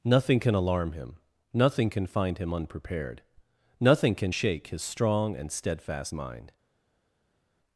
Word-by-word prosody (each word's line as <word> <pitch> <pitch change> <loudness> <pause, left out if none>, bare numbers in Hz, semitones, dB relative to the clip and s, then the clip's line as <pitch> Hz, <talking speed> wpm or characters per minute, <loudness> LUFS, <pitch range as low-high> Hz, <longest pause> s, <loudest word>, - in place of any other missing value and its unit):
Nothing 130 +1 +5
can 115 -3 +2
alarm 90 -4 0
him, 70 -7 -12 0.4
nothing 125 -2 +4
can 95 -3 -3
find 95 -1 -2
him 85 -2 -4
unprepared, 70 -5 -7 0.6
nothing 125 -4 +6
can 95 0 -2
shake 90 - -1
his - - -8
strong 105 -2 0
and 75 -3 -10
steadfast 75 - -5
mind. 65 -7 -10
95 Hz, 130 wpm, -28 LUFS, 85-120 Hz, 0.6 s, nothing